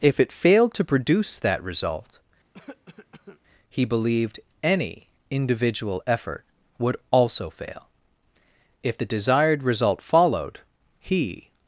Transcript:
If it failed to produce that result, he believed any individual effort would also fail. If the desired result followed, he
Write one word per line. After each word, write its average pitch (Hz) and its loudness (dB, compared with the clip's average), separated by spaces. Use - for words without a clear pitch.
If 147 4
it 131 2
failed 214 4
to 190 -4
produce 147 0
that 95 -2
result, 85 -6
he 127 -2
believed 113 -2
any 151 -2
individual 120 -2
effort - -4
would 120 -2
also 120 2
fail. - -14
If - -4
the 117 -4
desired 135 0
result 110 0
followed, 131 2
he 160 -4